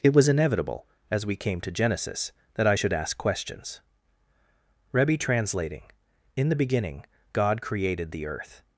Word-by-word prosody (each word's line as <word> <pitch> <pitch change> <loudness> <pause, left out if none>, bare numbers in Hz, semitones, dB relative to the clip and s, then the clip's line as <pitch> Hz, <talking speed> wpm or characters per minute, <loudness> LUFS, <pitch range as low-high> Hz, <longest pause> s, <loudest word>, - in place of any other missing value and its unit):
It 140 -1 +8
was 145 -1 +9
inevitable, 150 +1 +2 0.2
as 105 -1 0
we 100 -1 -1
came 100 -4 -3
to 95 - -6
Genesis, 110 +1 0 0.2
that - - +3
I - - +7
should - - +2
ask - - -1
questions. - - -4 1.1
Rebbe, 140 +5 +4
translating: 105 - -1 0.5
"In 135 +4 +2
the 150 -3 +2
beginning 120 - -1 0.3
God 105 +2 +2
created 95 -7 -2
the 80 -2 -7
earth." 75 - -9
110 Hz, 150 wpm, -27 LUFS, 95-135 Hz, 1.1 s, was